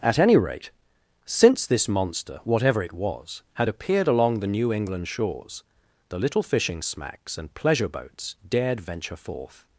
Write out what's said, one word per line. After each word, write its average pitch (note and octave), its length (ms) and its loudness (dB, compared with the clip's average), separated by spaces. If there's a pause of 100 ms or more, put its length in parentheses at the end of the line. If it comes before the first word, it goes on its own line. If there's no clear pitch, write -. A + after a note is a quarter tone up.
At A2+ 140 4
any G#3 180 8
rate, D#2+ 360 0 (540)
since - 420 6
this A#2 200 2
monster, F#2 560 -4
whatever A2+ 380 2
it F2 100 -8
was, E2+ 520 -8 (100)
had A#2 160 0
appeared F#3 400 0
along A#2 320 4
the G2 80 -2
New A2+ 240 0
England F#2+ 380 -4
shores, - 520 -6 (460)
the F2 100 -8
little B2 240 0
fishing F2 400 -2
smacks - 560 -10
and D#2 160 -12
pleasure C3+ 360 0
boats - 460 -12 (120)
dared B2 320 0
venture F2 380 -10
forth. - 480 -12 (120)